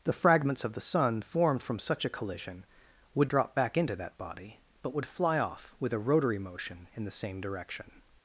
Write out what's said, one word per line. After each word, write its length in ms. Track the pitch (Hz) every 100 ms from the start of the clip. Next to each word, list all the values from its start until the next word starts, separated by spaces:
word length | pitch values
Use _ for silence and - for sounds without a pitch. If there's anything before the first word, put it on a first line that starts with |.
The 100 | -
fragments 500 | - 180 165 139 135
of 100 | 117
the 80 | 110
Sun 400 | - 175 127 113
formed 400 | - 165 165 127
from 160 | - 110
such 280 | - 160
a 40 | 185
collision 560 | - 104 87 - 90 - - - _ _
would 180 | 143 143
drop 260 | 139 -
back 220 | - 120 165
into 180 | 156 95
that 220 | 87 -
body, 420 | - - 98 - _ _
but 100 | 127
would 140 | 143 -
fly 320 | - 170 156
off 360 | 101 76 - -
with 140 | 123
a 60 | 110
rotary 400 | 113 156 135 101
motion 500 | 95 90 - 87 87
in 100 | -
the 60 | 104
same 300 | - 104 95
direction. 640 | 98 95 87 - - - _ _